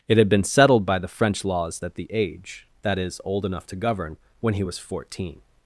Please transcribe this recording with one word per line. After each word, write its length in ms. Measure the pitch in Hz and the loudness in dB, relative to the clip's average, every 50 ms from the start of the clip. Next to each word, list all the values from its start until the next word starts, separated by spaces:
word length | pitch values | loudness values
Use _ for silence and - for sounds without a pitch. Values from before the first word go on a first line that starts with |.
| _ | _
It 100 | - 113 | 4 6
had 120 | 110 110 95 | 6 6 6
been 140 | 104 101 92 | 4 2 2
settled 420 | - - 139 139 139 131 113 95 | 2 6 6 6 8 6 4 4
by 140 | 95 95 92 | 0 -2 -2
the 80 | 87 | -4
French 380 | 87 - - 117 107 98 - - | -8 -2 0 0 0 0 -2 -4
laws 340 | 98 92 87 85 82 - - | -2 -2 -2 -4 -4 -6 -8
that 160 | - 90 _ | -10 -10 _
the 120 | - 87 - | -10 -10 -6
age, 560 | 101 110 107 85 78 87 95 - - - _ _ _ _ - | -2 -2 -2 -2 -4 -12 -16 -18 -18 -20 _ _ _ _ -4
that 160 | 104 98 95 | -2 -2 -2
is, 220 | 92 90 - - - | -2 -6 -8 -10 -6
old 200 | 95 98 101 98 | -4 -2 -2 -2
enough 220 | 98 92 82 - | -2 -4 -6 -8
to 80 | - 98 | -12 -10
govern, 420 | 92 104 117 113 92 85 76 78 _ _ _ _ _ | -4 -2 -2 -2 -2 -6 -8 -10 _ _ _ _ _
when 140 | - 113 101 | -2 -2 0
he 80 | 101 | 0
was 160 | 98 90 - | -2 -4 -6
fourteen. 640 | - - - 98 80 - _ - - 95 85 76 76 _ _ _ _ _ | -10 -10 -8 -10 -10 -10 _ -10 -10 -8 -10 -10 -16 _ _ _ _ _